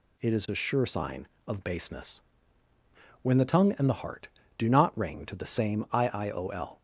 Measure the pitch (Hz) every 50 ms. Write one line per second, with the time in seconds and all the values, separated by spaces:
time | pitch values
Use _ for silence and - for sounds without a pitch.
0 | _ _ _ _ - 117 113 107 - - 101 - - - - 139 123 - - 90
1 | 76 67 65 67 69 _ _ _ _ - 107 98 - 98 90 85 - - - 65
2 | - - - - _ _ _ _ _ _ _ _ _ _ _ _ _ _ _ _
3 | - - - _ _ 127 127 131 131 135 - 175 196 202 - - 139 127 - -
4 | - - - - - - _ _ _ _ _ - 113 110 123 139 156 - - -
5 | 104 80 - - 117 - 104 92 - - - - 110 104 107 107 - _ - 120
6 | 123 120 - 104 104 104 - - 90 98 98 92 76 - - _